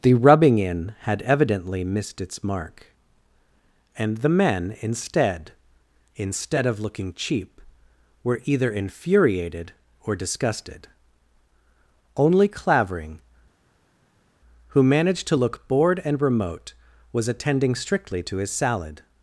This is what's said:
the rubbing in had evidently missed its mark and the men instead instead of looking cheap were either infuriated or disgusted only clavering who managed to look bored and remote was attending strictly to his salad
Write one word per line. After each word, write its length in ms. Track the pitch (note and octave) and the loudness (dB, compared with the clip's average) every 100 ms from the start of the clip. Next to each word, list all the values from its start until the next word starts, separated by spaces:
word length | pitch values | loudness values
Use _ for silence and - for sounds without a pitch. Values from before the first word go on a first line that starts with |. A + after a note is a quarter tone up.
the 140 | B2+ | 6
rubbing 420 | B2 C3 D3+ D#3+ A2 | 6 8 8 6 4
in 380 | F#2+ F2 F2+ - | 0 -4 -8 -8
had 200 | - G#2 | -4 -4
evidently 600 | A#2 C#3 C3 G2 F2+ F#2+ | 0 0 2 0 -4 -6
missed 380 | F2+ G2+ G2 - | -4 -4 -6 -12
its 220 | F#2 - | -12 -8
mark 480 | G2+ F#2+ D#2+ - - _ _ _ _ _ _ _ _ _ _ | -6 -6 -8 -16 -20 _ _ _ _ _ _ _ _ _ _
and 220 | - G#2+ A2 | -6 -4 0
the 120 | C#3+ | 0
men 460 | F3+ F#3+ F#2+ F2 - | 2 2 0 -4 -6
instead 720 | A2 A#2 - E3+ A#2 E2+ D#2+ _ _ _ _ _ _ | -6 -6 -4 0 0 -2 -12 _ _ _ _ _ _
instead 500 | - G2 F#2+ - D3+ B2+ | -8 -6 -6 -4 0 0
of 120 | G#2+ | -2
looking 340 | G#2+ - F#2+ | -6 -6 -10
cheap 480 | - - C3 F#2 _ - _ _ _ _ _ | -8 -4 -4 -4 _ -20 _ _ _ _ _
were 180 | A#2+ A#2+ | -4 -4
either 260 | - C#3 B2 | -2 0 0
infuriated 1040 | G#2 G2 - E3+ G3+ D3+ F#2 E2+ E2+ E2+ _ _ _ | -2 -6 -8 0 4 4 2 -4 -8 -14 _ _ _
or 120 | - | -6
disgusted 720 | G2 F#2+ - A#2+ G#2 - - - _ _ _ _ _ _ _ _ _ _ _ _ | -6 -6 -4 -4 -4 -12 -20 -20 _ _ _ _ _ _ _ _ _ _ _ _
only 320 | - D3 F#3 G3+ | 0 4 4 2
clavering 760 | - - C#3+ G2 F2 D#2 D#2 _ _ _ _ _ _ _ _ _ _ _ _ _ _ _ | 0 2 2 2 -4 -10 -16 _ _ _ _ _ _ _ _ _ _ _ _ _ _ _
who 120 | C#3+ | 4
managed 460 | C3 D3 F3 F3+ - | 4 4 2 -2 -2
to 80 | |
look 340 | D3+ A#2+ - - | 0 0 -4 -2
bored 340 | C3 E3+ F3+ | 2 2 0
and 140 | D3+ C#3+ | -2 0
remote 520 | C#3 A#2+ F#2 E2 - - _ _ _ | 2 0 -2 -6 -16 -20 _ _ _
was 160 | B2 A2+ | -4 -2
attending 480 | A#2+ D3+ C3+ C3 | -4 -2 0 0
strictly 480 | B2 - G3 - F#2 | -2 -2 -4 -4 -8
to 140 | F2 F#2+ | -6 -6
his 140 | G2 | -6
salad 520 | - C3 A2+ D#2 D2+ _ _ | -2 -2 -2 -6 -14 _ _